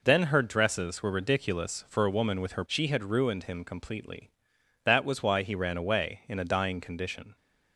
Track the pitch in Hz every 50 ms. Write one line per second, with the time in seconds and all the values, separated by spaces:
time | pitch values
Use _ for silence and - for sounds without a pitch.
0 | _ 127 139 175 180 143 147 143 123 110 - 110 110 110 - - 90 85 - -
1 | - 104 95 95 95 120 139 135 - - 92 85 85 - - - - - - 113
2 | 104 98 95 107 117 110 98 92 92 92 - - 90 - - - 156 147 143 120
3 | 104 98 107 123 135 123 104 90 - - 90 87 87 - 95 90 - - 110 107
4 | - - - - - _ _ _ _ _ _ _ _ _ _ _ _ 113 117 139
5 | 143 139 135 - - 104 98 98 95 98 104 90 92 87 87 87 85 95 110 104
6 | 82 - - - _ - 107 95 87 87 95 92 95 95 92 87 - - 87 82
7 | 92 92 - - - 107 - _ _ _ _ _ _ _ _